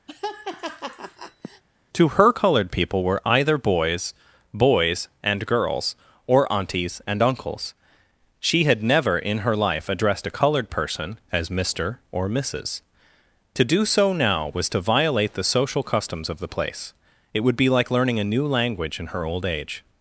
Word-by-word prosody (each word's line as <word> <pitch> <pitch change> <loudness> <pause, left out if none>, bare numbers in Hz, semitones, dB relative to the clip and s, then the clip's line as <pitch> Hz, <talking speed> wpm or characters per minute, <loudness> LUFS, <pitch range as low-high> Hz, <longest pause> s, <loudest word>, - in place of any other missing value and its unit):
To 170 -3 +5
her 200 - +7
colored 100 - +2
people 90 +1 -1
were 95 +2 0
either 140 +6 +4
boys 85 - 0 0.4
boys 85 +2 +3 0.2
and 105 +1 0
girls, 115 - -1 0.3
or 130 +2 +5
"aunties 90 -3 -3
and 105 +2 -2
uncles." 125 +1 -1 0.6
She 165 -1 +3
had 110 -6 +3
never 140 +8 +3
in 105 +2 -2
her 110 -1 0
life 95 -6 -1
addressed 100 +1 -1
a - - -7
colored 140 -6 +1
person 110 +4 -5
as 85 -2 -1
"Mister 90 0 -3
or 95 +2 -3
Missus". 135 +4 -4 0.7
To 130 - +3
do 185 - +2
so 200 -2 +4
now 95 - +1
was 90 - -1
to 100 - -1
violate 110 - +2
the 95 - -5
social 135 +6 +1
customs 90 -7 -3
of - - -7
the - - -8
place. - - -6 0.4
It 110 - 0
would 125 -1 +2
be 130 - +4
like 125 -1 +2
learning 125 -2 +2
a 100 - -1
new 125 +8 0
language 115 - -1
in 85 - -9
her 85 -1 -6
old 90 +3 -5
age. 80 -5 -5
105 Hz, 160 wpm, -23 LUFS, 90-130 Hz, 0.7 s, her